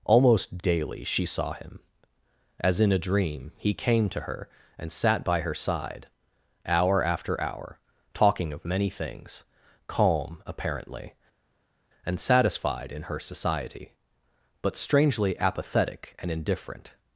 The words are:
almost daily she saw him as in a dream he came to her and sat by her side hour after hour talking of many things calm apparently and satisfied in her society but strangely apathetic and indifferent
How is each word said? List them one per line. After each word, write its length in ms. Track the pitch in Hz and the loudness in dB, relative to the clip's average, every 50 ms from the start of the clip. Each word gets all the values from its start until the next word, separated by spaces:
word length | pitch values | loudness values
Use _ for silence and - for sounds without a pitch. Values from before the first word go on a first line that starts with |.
| _ | _
almost 540 | - 110 123 135 127 117 98 - - - | 6 6 8 8 8 6 6 2 -2 -8
daily 460 | 87 - 90 85 82 76 71 - - - | -2 0 2 2 2 0 -2 -6 -8 -6
she 220 | - - - 92 | -4 -2 0 0
saw 280 | 85 - - 76 73 - | 0 0 0 -2 -4 -4
him 260 | - - - - - _ _ _ _ _ _ _ _ _ _ _ _ _ _ _ - | -8 -10 -14 -14 -16 _ _ _ _ _ _ _ _ _ _ _ _ _ _ _ 0
as 200 | - 92 90 92 | 0 2 4 4
in 120 | 107 101 | 4 4
a 80 | 98 92 | 4 2
dream 520 | 82 92 95 101 95 78 76 67 65 76 - | 2 2 2 2 2 0 -4 -6 -10 -14 -14
he 180 | _ - 104 104 | _ -2 -2 0
came 360 | - - 123 117 113 110 98 | 0 0 2 2 4 2 0
to 120 | - - | -2 -4
her 280 | - - 65 - - _ _ _ _ _ _ | -6 -6 -8 -8 -10 _ _ _ _ _ _
and 140 | - 87 80 | -10 -6 -4
sat 320 | - - - 110 110 - - | -2 2 2 2 2 2 0
by 180 | 92 87 85 | 0 0 0
her 120 | 78 85 76 | 0 -2 -4
side 540 | - - - 87 76 - - - - - - _ _ _ _ _ _ _ _ _ _ _ | -2 -2 -2 -2 -2 -4 -6 -10 -12 -14 -18 _ _ _ _ _ _ _ _ _ _ _
hour 380 | - 87 85 90 92 98 95 65 | 0 2 4 4 4 4 2 2
after 360 | 82 87 - - - 92 - | 2 -2 -2 -2 -4 -2 -2
hour 400 | 80 69 - - - - - _ _ _ _ _ _ _ _ | -2 -4 -6 -8 -10 -12 -14 _ _ _ _ _ _ _ _
talking 380 | - 107 101 - - 87 78 | 4 4 4 4 2 -4 -4
of 140 | 73 82 - | -4 -6 -4
many 240 | 82 90 95 101 101 | -2 0 0 0 -2
things 540 | - - 80 65 55 52 - - - - - _ _ _ _ _ _ _ _ | -2 -4 -8 -6 -6 -10 -14 -14 -14 -14 -16 _ _ _ _ _ _ _ _
calm 540 | - - - 107 95 82 76 73 71 82 - - | -6 2 2 4 4 4 2 -2 -6 -10 -12 -12
apparently 720 | - - - - 82 73 64 - 50 62 58 - - _ _ _ _ _ _ _ _ _ _ _ _ _ _ _ _ _ _ _ | -12 -10 -6 -4 -4 -4 -4 -8 -10 -10 -10 -10 -12 _ _ _ _ _ _ _ _ _ _ _ _ _ _ _ _ _ _ _
and 140 | 90 90 90 | -4 -4 -2
satisfied 720 | - - 127 127 120 101 - - - 73 64 62 64 64 | 2 2 4 4 4 2 0 -2 -4 -4 -4 -4 -8 -10
in 120 | - 76 - | -10 -10 -8
her 140 | - - - | -6 -8 -8
society 760 | - - 92 - - 87 80 73 65 - - - - - _ _ _ _ _ _ _ _ _ _ _ _ _ _ | -6 -8 -8 -4 -2 -2 -2 -2 -6 -8 -12 -14 -14 -16 _ _ _ _ _ _ _ _ _ _ _ _ _ _
but 160 | - 98 - | -4 -2 -2
strangely 640 | - - - - 139 151 151 127 - 104 95 92 - | -2 0 2 4 4 4 4 4 2 0 0 0 0
apathetic 760 | 92 95 - - - - - 117 98 - - - - - - - | 0 0 0 -2 -10 0 0 0 0 0 -4 -12 -18 -20 -14 -8
and 100 | - 87 | -6 -4
indifferent 640 | 80 82 76 101 95 - - - - - - - _ _ _ _ _ | -4 -2 -2 -2 -2 -2 -4 -14 -14 -14 -16 -20 _ _ _ _ _